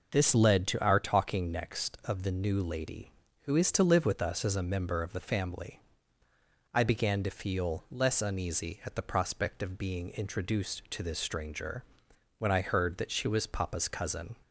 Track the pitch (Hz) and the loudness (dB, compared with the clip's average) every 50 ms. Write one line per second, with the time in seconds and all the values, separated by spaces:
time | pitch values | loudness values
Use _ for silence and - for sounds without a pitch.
0 | _ _ - 139 151 - - 117 107 110 101 95 95 - - - - 104 98 101 | _ _ 2 4 4 6 6 8 8 8 8 6 4 0 -2 0 4 4 4 4
1 | - - - 98 - - - 98 90 85 82 85 82 - - - - - - - | 4 4 2 2 2 2 -2 -2 -2 -2 -4 -4 -6 -6 -8 -8 -8 -8 -8 -8
2 | - - 104 95 92 98 92 92 95 104 98 98 92 82 80 80 80 - 87 82 | -6 -4 -4 -2 -2 -2 -2 0 0 2 2 0 0 -2 -2 -4 -4 -6 -8 -12
3 | 80 - - - _ _ _ _ _ - 139 160 180 - - - 190 175 170 175 | -12 -16 -20 -20 _ _ _ _ _ 0 2 2 2 2 4 4 6 8 6 6
4 | 156 - 98 - - 85 87 - - 107 98 98 87 87 98 98 92 87 87 82 | 6 2 0 2 -2 -2 -2 -2 -2 0 0 0 0 0 0 -2 0 0 -2 -2
5 | 82 82 - 90 - - 117 101 92 90 87 - - - - - _ _ _ _ | -2 -4 -6 -8 -4 -2 -2 -2 -2 -4 -6 -8 -10 -12 -12 -16 _ _ _ _
6 | _ _ _ _ _ _ _ _ _ _ _ _ _ _ - 120 120 113 117 - | _ _ _ _ _ _ _ _ _ _ _ _ _ _ 0 2 2 2 2 2
7 | 113 104 101 101 95 98 - - - 101 95 92 90 87 80 - - _ 131 123 | 2 2 2 2 0 -2 -6 -4 -4 -2 -2 0 0 0 -2 -4 -6 _ -4 0
8 | 131 131 - - 104 101 98 95 90 87 80 - 85 82 85 - - - - - | 0 0 2 0 -2 -2 -2 -2 -2 -2 -2 -4 -4 -6 -10 -8 -10 -8 -6 -6
9 | - - - 95 90 - - - 98 - - - 104 90 92 - 98 92 92 87 | -6 0 0 0 0 0 -2 -4 -4 -6 -4 -6 -6 -6 -4 -6 -4 -4 -4 -4
10 | 87 - - - 104 95 - 107 90 - 110 104 92 - - - - - - - | -6 -6 -6 -6 -6 -4 -4 -4 -2 0 -2 -2 -2 -4 -8 -12 -10 -12 -10 -6
11 | 87 85 78 - - - - 80 78 76 76 - 80 80 - 123 - - - - | -6 -6 -4 -4 -6 -4 -6 -6 -6 -6 -8 -8 -8 -6 -8 -8 -12 -14 -20 -20
12 | _ _ - _ _ _ _ _ 110 104 95 92 95 - - 95 90 85 90 - | _ _ -20 _ _ _ _ _ 0 2 2 2 2 2 2 2 2 0 0 -4
13 | 107 - - - - - 107 110 - - - - 82 - - 85 - - - - | -4 -4 -4 -2 -2 0 0 0 -2 -2 -2 -4 -2 -2 -2 -4 -4 -4 -4 -4
14 | 87 82 85 82 82 95 117 - - _ | -4 -4 -4 -6 -8 -10 -14 -16 -18 _